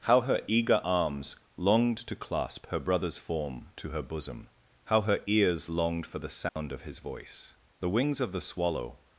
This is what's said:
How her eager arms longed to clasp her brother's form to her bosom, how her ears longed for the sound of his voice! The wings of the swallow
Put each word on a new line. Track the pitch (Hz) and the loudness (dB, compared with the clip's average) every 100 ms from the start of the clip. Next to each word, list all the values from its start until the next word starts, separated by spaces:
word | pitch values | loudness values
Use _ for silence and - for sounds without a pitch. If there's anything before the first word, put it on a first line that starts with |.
How | - 123 | 6 4
her | 120 117 - | 6 -2 2
eager | 113 117 110 | 2 4 2
arms | 90 90 80 71 71 - _ - | 4 2 2 -2 -8 -10 _ 0
longed | 92 110 120 113 - | 4 6 4 0 -6
to | |
clasp | 110 - 82 64 - - | -10 -4 -2 -2 -8 -6
her | 82 | -4
brother's | 71 90 85 - | 0 0 0 -4
form | - 82 71 62 64 | -4 -4 -4 -8 -12
to | - 80 | -12 -6
her | 78 | -6
bosom, | 69 78 69 58 55 _ _ _ - | -4 -6 -6 -10 -14 _ _ _ 0
how | 110 | 2
her | 104 101 - | 2 0 2
ears | 107 95 85 - | 4 4 2 -2
longed | 82 85 82 80 | 0 0 0 -4
for | 80 | -8
the | 73 | -4
sound | - 85 82 76 | -2 -2 -4 -6
of | 67 | -8
his | 76 69 | -8 -10
voice! | 69 64 - - - - _ _ | -10 -10 -12 -14 -14 -18 _ _
The | 90 | 0
wings | 107 147 143 | 2 2 0
of | 117 | -2
the | 90 | -2
swallow | - - 87 73 58 58 _ | -4 0 0 0 -6 -12 _